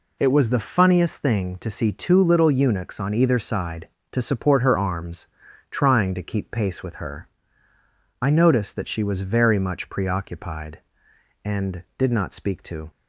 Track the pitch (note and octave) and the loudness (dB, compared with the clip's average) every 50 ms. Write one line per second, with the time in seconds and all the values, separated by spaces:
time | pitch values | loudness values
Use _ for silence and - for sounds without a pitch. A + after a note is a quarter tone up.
0 | _ _ _ _ C#3 C3+ C3+ D3 B2+ A2 B2 A#2 - - - - F3+ F3+ F3+ F3 | _ _ _ _ 0 2 4 4 2 2 0 -2 -2 -2 2 4 4 6 6 4
1 | F3 E3 - - - C#3 A2+ G2+ F#2 F2+ F#2 F2+ - A2 - - A#2 G#2+ G2+ - | 2 0 -2 -2 0 0 0 0 0 -4 -6 -6 -6 -6 -2 0 0 -2 0 -2
2 | - - F3+ F#3+ F#3+ E3 E3+ E3 E3 D#3 C#3 B2+ C#3 C3 G#2+ F#2 F2+ - - - | 0 2 4 4 6 4 4 4 4 4 4 2 2 2 2 0 -4 -6 -8 -6
3 | G2 G2+ G#2 A2+ C3 B2 B2+ A#2+ - - A2+ G2 F2+ E2+ E2 E2 - _ _ _ | -4 -2 0 2 2 2 2 0 0 -2 -2 -2 -2 -4 -6 -10 -12 _ _ _
4 | _ _ - B2 A#2 - C#3 - - D3 C#3 B2+ B2 C3+ A2 E2 G2+ F#2 F2 E2+ | _ _ -6 -4 -2 -2 -4 0 2 2 2 4 4 2 2 2 0 -2 -2 -4
5 | E2 E2+ E2 - - _ _ _ - - - _ _ _ - - C#3+ C#3 C3 A#2 | -6 -8 -10 -10 -14 _ _ _ -20 -20 -20 _ _ _ -4 0 2 2 2 2
6 | G2+ F#2+ F#2 F#2+ E2 - - G#2+ F#2+ _ - A2+ G#2+ F#2+ F2 - - F2 - - | 2 0 -2 -4 -6 -4 -4 -4 -4 _ -4 -2 -2 -2 -2 -4 -8 -10 -10 -8
7 | E2 C#2+ C#2+ D2+ - _ _ _ _ _ _ _ _ _ _ _ _ _ _ _ | -8 -8 -8 -10 -14 _ _ _ _ _ _ _ _ _ _ _ _ _ _ _
8 | _ _ _ _ B2+ C#3 D3 D#3+ E3+ E3+ C#3+ A2 G2+ - - - F#2 - - - | _ _ _ _ 0 2 4 4 6 6 4 4 0 -2 -6 -8 -8 -4 -4 -2
9 | G#2+ G2+ G2 F#2 G2 F#2+ A2 A#2 A#2+ A2+ G#2+ G2 F#2+ F#2 F2+ - - _ - - | -2 -2 -2 -2 -2 0 2 4 4 4 4 2 0 -2 -4 -6 -10 _ -6 -4
10 | F#2+ F#2 F#2 F#2+ - - - - - F2 D#2+ D#2 D#2 D#2 D2+ - _ _ _ _ | -2 -2 -2 -2 -4 -6 -12 -10 -10 -10 -8 -8 -10 -12 -14 -16 _ _ _ _
11 | _ _ _ _ _ _ _ _ _ G#2 G#2 G2+ G2 F#2+ F2+ F2 - _ _ - | _ _ _ _ _ _ _ _ _ -4 -2 -2 -2 -4 -4 -8 -12 _ _ -2
12 | B2+ B2+ A#2+ G#2+ F#2+ - - - _ G2+ F#2 - _ - E2+ D#2 D#2 D#2 _ _ | 0 0 2 0 -2 -2 -6 -6 _ -4 -6 -6 _ -10 -8 -8 -8 -12 _ _
13 | _ | _